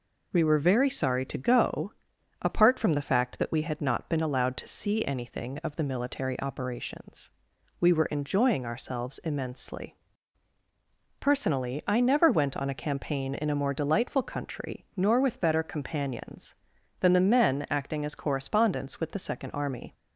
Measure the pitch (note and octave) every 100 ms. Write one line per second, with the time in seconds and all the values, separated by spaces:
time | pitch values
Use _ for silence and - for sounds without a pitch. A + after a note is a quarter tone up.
0 | _ _ _ F3 D#3+ D3+ D#3 G#3+ C4+ -
1 | C#3 B2+ C3+ D3+ A#3 B3 D3 - F#3 _
2 | _ _ _ _ F3 - A3 B3+ F#3+ C#3+
3 | - B2 B2+ - - D#3 D#3 D3+ C#3 G#2+
4 | - D#3+ D#3+ C3+ B2+ C3 - - G3+ G#3+
5 | - C3 A#2+ - B2 C#3 D3+ - D3 C3
6 | B2 - C3 B2+ C#3 - B2+ B2 - -
7 | - - - _ _ _ _ _ F3 D#3+
8 | D#3+ D3 C#3+ G3 B3+ D3 B2 A#2+ - B2
9 | B2+ - D#3+ C#3+ B2+ B2+ - - - _
10 | _ _ _ _ _ _ _ _ _ _
11 | _ _ C#4 C#4+ G3+ C3+ B2 C3+ - A3
12 | B3 D4 E4 F#3 C#3+ - C#3 C3+ D3+ C#3
13 | - C#3+ C3+ C3+ D3+ D3 C#3+ C#3 C#3+ D#3+
14 | A#3+ - E3 G#3+ - - - - _ -
15 | G3 A#3+ C4+ - E3 D#3 D#3+ D#3 C3 D3+
16 | C#3 B2 - - - - _ _ _ _
17 | F3+ F3+ F#3+ B3 F3 C#3 D3 D3 - D3+
18 | D3 - D3+ C3+ - G#3 A3+ C3+ - -
19 | D#3+ F#3+ - C3 C3+ C#3+ C#3+ B2+ - _
20 | _